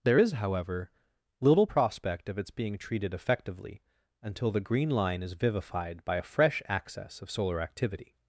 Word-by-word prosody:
There 120 +2 +7
is, 220 0 +7
however, 90 -3 -3 0.5
little 155 +11 +8
prospect 85 - 0
of 100 - -6
its 100 - -5
being 105 -4 -5
treated 100 -1 -4
effectively 100 -2 -3 0.4
until 105 +2 -2
the 105 -1 0
green 125 +10 0
line 95 -7 +1
is 90 0 -7
vivified 90 -5 -3
by - - 0
a - - -2
fresh - - +3
access - - -6
of - - -12
solar 90 -4 -1
activity. 80 - -5
100 Hz, 165 wpm, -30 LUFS, 90-120 Hz, 0.5 s, little